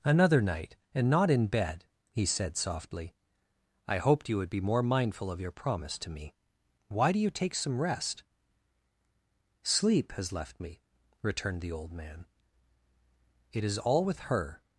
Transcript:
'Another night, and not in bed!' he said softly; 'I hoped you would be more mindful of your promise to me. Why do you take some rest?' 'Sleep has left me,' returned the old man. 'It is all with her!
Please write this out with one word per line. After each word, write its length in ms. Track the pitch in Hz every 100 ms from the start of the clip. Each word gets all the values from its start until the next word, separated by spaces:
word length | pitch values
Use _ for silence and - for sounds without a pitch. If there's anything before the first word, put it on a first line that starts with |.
'Another 380 | 143 160 185 147
night, 340 | 101 80 - - _
and 140 | 135 123
not 200 | 156 190
in 180 | 127 107
bed!' 380 | 117 87 85 _ _ _
he 140 | -
said 320 | 98 - 90 -
softly; 560 | - 82 - 85 82 _ _ _ _ _ _ _ -
'I 120 | 95
hoped 300 | 127 147 -
you 80 | 104
would 120 | 90
be 100 | 98
more 200 | 98 117
mindful 480 | 120 131 120 - 95
of 100 | 90
your 120 | 90
promise 480 | - 139 98 78 -
to 100 | 90
me. 240 | 76 76 _ _ _ _ _ _
Why 240 | 104 143
do 80 | 196
you 100 | 214
take 240 | - 185
some 260 | - 143 123
rest?' 440 | 165 160 - - _ _ _ _ _ _ _ _ _ _ _ _ _ _
'Sleep 520 | - - 208 202 -
has 180 | - 90
left 280 | 85 78 -
me,' 220 | 82 80 _ _ _ _
returned 400 | 107 - 101 87
the 100 | 85
old 200 | 80 82
man. 340 | 85 78 80 90 _ _ _ _ _ _ _ _ _ _ _ _
'It 100 | 113
is 140 | 104 101
all 260 | - 147
with 160 | 190 -
her! 420 | - 117 73 - _